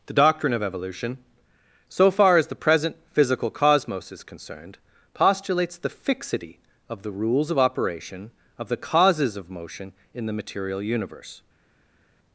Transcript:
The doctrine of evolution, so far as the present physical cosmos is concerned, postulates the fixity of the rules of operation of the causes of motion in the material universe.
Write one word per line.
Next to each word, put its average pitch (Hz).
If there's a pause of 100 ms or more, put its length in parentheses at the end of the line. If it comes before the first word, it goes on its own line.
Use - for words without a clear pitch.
The -
doctrine 143
of 110
evolution, 92 (680)
so 190
far 185
as 151
the -
present 156 (160)
physical 123
cosmos 139
is 92
concerned, 85 (340)
postulates 180
the 135
fixity - (300)
of 101
the 107
rules 117
of 143
operation 104 (260)
of 113
the 120
causes 156
of 90
motion 92 (200)
in 117
the 110
material 98
universe. 104 (920)